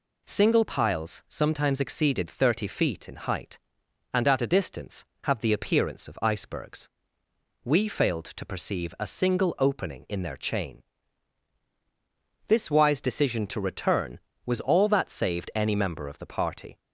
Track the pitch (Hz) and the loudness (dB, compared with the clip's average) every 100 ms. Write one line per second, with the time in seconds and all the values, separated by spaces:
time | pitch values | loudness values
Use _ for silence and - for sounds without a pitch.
0 | _ _ - - 214 226 - - 113 85 | _ _ -4 4 6 6 4 2 2 2
1 | 80 - _ - 156 156 143 131 139 - | -2 -8 _ 0 0 2 0 0 -2 0
2 | 151 117 85 - 127 113 101 - 160 95 | 2 0 -4 2 2 2 -4 -2 -2 -2
3 | - - - 90 - - _ _ _ _ | -10 -8 -4 -4 -6 -18 _ _ _ _
4 | _ 123 120 131 113 190 185 - 71 - | _ 0 2 2 2 2 0 -8 -8 -10
5 | - _ - 131 117 104 - 156 87 - | -12 _ -2 0 2 0 2 0 0 -4
6 | - - 110 107 - 71 50 - - _ | -10 -2 -2 -2 -4 -8 -8 -10 -10 _
7 | _ _ _ _ _ _ 120 165 214 - | _ _ _ _ _ _ 0 2 0 0
8 | 110 82 - - - 90 - 95 85 - | 0 0 -8 -12 -8 -4 -2 -2 -4 -4
9 | 104 - 185 185 185 - 139 139 87 65 | -4 0 0 2 0 2 0 0 -8 -8
10 | - 101 87 67 - 107 76 57 _ _ | -6 -4 -4 -4 -4 -4 -4 -10 _ _
11 | _ _ _ _ _ _ _ _ _ _ | _ _ _ _ _ _ _ _ _ _
12 | _ _ _ _ - 226 - 151 151 143 | _ _ _ _ 0 2 4 4 4 2
13 | 127 - 139 113 101 113 95 - - 143 | -2 0 0 0 -2 -2 -2 -2 0 0
14 | 69 62 _ _ - 120 - 170 202 202 | -2 -10 _ _ -4 -2 2 4 4 2
15 | - - 98 87 - 107 107 104 98 78 | 0 0 0 0 -2 -2 0 2 0 -2
16 | 71 71 80 - 85 - - - _ | -8 -10 -8 -2 -2 -4 -14 -18 _